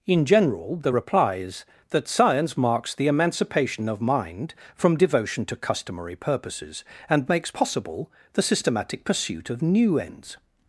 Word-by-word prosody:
In 175 -5 +4
general, 180 -4 +3
the 140 -5 -1
reply 110 -5 +2
is 95 -1 -10 0.2
that - - -1
science 155 +4 +3
marks 120 -3 0
the 140 +2 0
emancipation 150 - 0
of 110 +1 -5
mind 130 - -2 0.2
from 170 -3 +3
devotion 150 - +2
to - - -6
customary 90 -1 -6
purposes 80 -3 -6 0.2
and 150 -5 +2
makes 170 -1 0
possible - - -4 0.2
the - - +2
systematic - - -1
pursuit 80 +8 -3
of 120 +3 -6
new 185 0 +4
ends. - - -7
140 Hz, 145 wpm, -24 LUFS, 110-170 Hz, 0.2 s, In